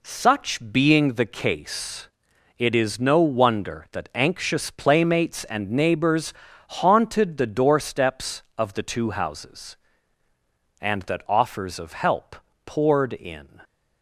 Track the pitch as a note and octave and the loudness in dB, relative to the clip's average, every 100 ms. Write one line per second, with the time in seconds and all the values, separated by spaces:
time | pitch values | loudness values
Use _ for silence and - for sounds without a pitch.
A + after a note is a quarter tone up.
0 | - - A#3 C#4 - - A2+ C3 C#3+ D3+ | -14 2 2 2 -2 -8 -2 4 6 6
1 | C#3+ A#2 A2+ - A#2 D#2 D2 - - - | 4 0 -2 0 -2 -2 -6 -10 -10 -12
2 | - _ _ _ _ _ A#2+ A#2 A2 F#2+ | -16 _ _ _ _ _ 2 2 0 -2
3 | C3 D#3 D#3+ B2 B2 A2 E2+ D#2 - F#2 | 2 4 2 4 4 4 -4 -12 -10 -12
4 | - - C#3 F#3 - D#3+ - - C#3+ D3+ | -8 0 0 0 -4 -2 -4 -2 4 4
5 | E3+ E3+ E3 - - A2 G2 B2 D#3+ E3 | 4 2 -2 -6 -8 -6 -2 0 2 2
6 | E3 D#3+ D3+ - - - _ - F3 G#3+ | 0 -2 -4 -14 -20 -20 _ 0 4 4
7 | A3+ G#3+ G3 C#3+ A#2+ G#2 C3 D3 - - | 4 0 -2 -2 -4 2 2 2 0 0
8 | C3 - - - _ - G#2+ A2 - B2 | 0 -2 -12 -12 _ -6 -4 -4 -6 -4
9 | A2+ G2 E2 D2+ - - - - _ _ | -4 -2 -6 -8 -18 -18 -18 -20 _ _
10 | _ _ _ _ _ _ _ _ G#2 G#2 | _ _ _ _ _ _ _ _ -4 -4
11 | F#2 F2+ - G#2 A#2+ - F#2+ E2+ E2+ - | -4 -8 0 2 2 -2 -8 -10 -12 -2
12 | - G#2+ _ - _ _ - - D3+ C#3+ | 0 0 _ -20 _ _ -8 -2 2 2
13 | C3 G#2+ F2+ D#2+ C#2 - - _ _ _ | 0 -6 -12 -14 -18 -20 -20 _ _ _